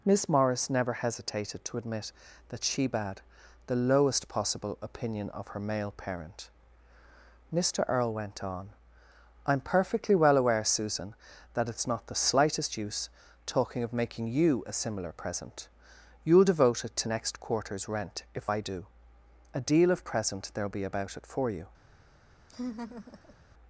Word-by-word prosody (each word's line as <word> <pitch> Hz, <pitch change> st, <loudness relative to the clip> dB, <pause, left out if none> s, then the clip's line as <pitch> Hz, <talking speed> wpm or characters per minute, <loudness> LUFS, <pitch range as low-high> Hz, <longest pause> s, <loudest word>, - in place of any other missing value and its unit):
Miss 200 Hz, 0 st, +4 dB
Morris 130 Hz, -3 st, +4 dB
never 125 Hz, -2 st, +1 dB
hesitated 110 Hz, -3 st, -4 dB
to -, -, -6 dB
admit 115 Hz, -2 st, -6 dB, 0.4 s
that -, -, -10 dB
she 130 Hz, -, +2 dB
bad 105 Hz, -5 st, -4 dB, 0.5 s
the 125 Hz, -, -1 dB
lowest 130 Hz, +1 st, +4 dB
possible -, -, -2 dB
opinion 105 Hz, -3 st, -6 dB
of 100 Hz, -, -11 dB
her 105 Hz, -, -8 dB
male 105 Hz, 0 st, -3 dB
parent. 90 Hz, -5 st, -10 dB, 1.0 s
Mister 175 Hz, +2 st, +2 dB
Earle 125 Hz, -2 st, +1 dB
went 105 Hz, -2 st, -7 dB
on." 95 Hz, +1 st, -7 dB, 0.8 s
I'm 140 Hz, -1 st, +3 dB
perfectly 190 Hz, -, +3 dB
well 150 Hz, -5 st, +7 dB
aware, 120 Hz, -4 st, +4 dB
Susan, 105 Hz, -2 st, +1 dB, 0.4 s
that 120 Hz, 0 st, 0 dB
it's 115 Hz, -, -3 dB
not 115 Hz, -3 st, -3 dB
the -, -, -10 dB
slightest 150 Hz, +2 st, +4 dB
use 105 Hz, -, -4 dB, 0.3 s
talking 120 Hz, -, 0 dB
of 120 Hz, -, -5 dB
making 120 Hz, -1 st, -2 dB
you 150 Hz, +9 st, +3 dB
a -, -, -11 dB
similar 95 Hz, -7 st, -3 dB
present; -, -, -8 dB, 0.5 s
you'll 180 Hz, +4 st, +9 dB
devote 135 Hz, -11 st, +5 dB
it 115 Hz, -, -9 dB
to 115 Hz, -, 0 dB
next 110 Hz, 0 st, -2 dB
quarter's 105 Hz, -4 st, -4 dB
rent 105 Hz, -1 st, -5 dB
if 105 Hz, -, -3 dB
I 105 Hz, 0 st, +1 dB
do, 95 Hz, -4 st, -8 dB, 0.7 s
a -, -, -3 dB
deal 165 Hz, +7 st, +6 dB
of 180 Hz, -, -1 dB
present 105 Hz, -4 st, -2 dB
there'll 105 Hz, -2 st, -3 dB
be 100 Hz, 0 st, -6 dB
about 100 Hz, 0 st, -5 dB
it -, -, -14 dB
for -, -, -2 dB
you. -, -, -8 dB
115 Hz, 150 wpm, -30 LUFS, 105-135 Hz, 1.0 s, you'll